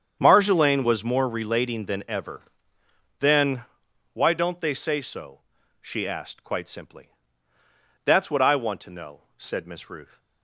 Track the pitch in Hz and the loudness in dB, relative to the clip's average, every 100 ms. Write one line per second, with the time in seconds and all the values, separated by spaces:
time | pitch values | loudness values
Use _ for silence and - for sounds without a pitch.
0 | _ _ 131 202 202 175 147 139 120 113 | _ _ 8 8 6 4 4 4 2 0
1 | 113 127 131 113 110 117 123 113 101 98 | 0 0 0 -4 -2 -2 -2 -4 -4 -6
2 | - 104 80 71 _ _ _ _ _ _ | -4 -8 -8 -14 _ _ _ _ _ _
3 | _ _ 143 151 143 127 - _ _ _ | _ _ 2 4 2 -2 -10 _ _ _
4 | _ 113 151 165 175 180 160 135 - 151 | _ 0 0 2 -2 -2 -4 -4 -4 -4
5 | 131 - 73 69 _ _ _ _ - 113 | -6 -12 -12 -20 _ _ _ _ -10 -6
6 | 95 85 76 - - 95 87 - 76 76 | -4 -6 -10 -20 -6 -6 -6 -14 -16 -20
7 | - _ _ _ _ _ _ _ _ _ | -20 _ _ _ _ _ _ _ _ _
8 | - 170 - 143 131 143 113 95 - 90 | 2 2 2 2 2 2 -2 -6 -10 -12
9 | 76 73 _ _ - 101 85 82 - 82 | -12 -16 _ _ -8 -8 -6 -16 -14 -16
10 | 69 _ _ _ | -16 _ _ _